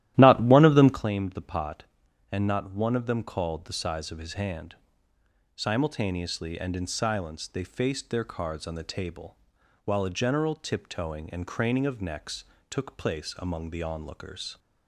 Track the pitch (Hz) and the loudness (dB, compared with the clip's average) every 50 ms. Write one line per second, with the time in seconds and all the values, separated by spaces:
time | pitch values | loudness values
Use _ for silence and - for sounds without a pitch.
0 | _ _ _ - 131 131 120 - 113 120 127 143 156 160 143 143 139 131 - - | _ _ _ 10 10 10 10 8 8 8 10 10 10 10 10 10 8 8 6 2
1 | - 107 101 98 98 92 - - 85 - - 85 76 76 78 - - _ _ _ | -4 -4 -2 -2 -4 -6 -8 -10 -12 -6 -6 -6 -4 -6 -8 -12 -18 _ _ _
2 | _ _ _ _ _ _ 104 98 101 101 101 101 73 98 95 101 110 113 123 123 | _ _ _ _ _ _ -4 -2 0 0 0 -2 -4 -6 -4 -2 0 0 0 0
3 | 120 120 120 117 107 - - 98 90 82 80 80 85 - - - - 90 80 80 | 0 -2 -4 -4 -4 -6 -4 -4 -2 -2 -4 -6 -8 -10 -10 -6 -4 -4 -4 -4
4 | 80 - 82 80 82 82 - 101 101 98 87 80 82 85 - - _ _ _ _ | -6 -8 -10 -10 -10 -10 -6 -4 -4 -4 -4 -8 -10 -14 -18 -20 _ _ _ _
5 | _ _ _ _ _ _ _ _ _ _ _ - - 110 107 120 147 151 - - | _ _ _ _ _ _ _ _ _ _ _ -6 -2 0 0 0 0 -2 -2 -2
6 | 110 98 90 90 87 85 - - 85 82 85 85 87 92 90 92 90 - - - | -2 -2 -2 -4 -4 -6 -8 -8 -8 -8 -8 -6 -4 -4 -4 -4 -4 -6 -4 -2
7 | 117 110 107 101 87 78 80 - - - - 92 90 - - - 123 135 139 135 | -2 -2 -2 -2 -4 -8 -10 -12 -14 -8 -8 -8 -8 -8 -4 -2 -2 -2 -2 -4
8 | - _ - 117 113 - - - 87 80 80 78 - 85 82 82 78 - - 104 | -6 _ -4 -4 -4 -4 -8 -6 -6 -6 -6 -8 -8 -8 -8 -8 -10 -8 -8 -6
9 | 92 85 82 - 80 - _ _ _ _ _ _ _ _ _ _ _ - 101 101 | -6 -6 -8 -12 -16 -18 _ _ _ _ _ _ _ _ _ _ _ -2 -2 0
10 | 95 92 90 - 123 123 139 151 156 156 156 - - - - 101 - _ - - | 0 -2 -2 -2 0 0 0 0 0 -2 -4 -6 -4 -4 -4 -4 -6 _ -8 -6
11 | 87 80 78 78 78 - - 87 87 - - - 113 117 123 131 135 143 131 110 | -6 -6 -6 -8 -10 -8 -8 -8 -8 -6 -4 -2 0 0 0 0 0 -2 -4 -4
12 | 95 85 78 76 - - - - - - - _ _ _ - 139 131 - - - | -6 -6 -6 -8 -10 -12 -12 -12 -14 -20 -20 _ _ _ -6 -6 -6 -6 -14 -6
13 | - 113 85 76 76 - - - 90 92 85 80 82 80 82 82 82 80 80 78 | -4 -4 -4 -4 -8 -12 -12 -6 -6 -4 -4 -4 -6 -8 -6 -6 -6 -6 -6 -8
14 | 76 69 - _ - - - - - - - - _ _ _ _ _ | -8 -12 -14 _ -16 -16 -14 -12 -12 -14 -14 -16 _ _ _ _ _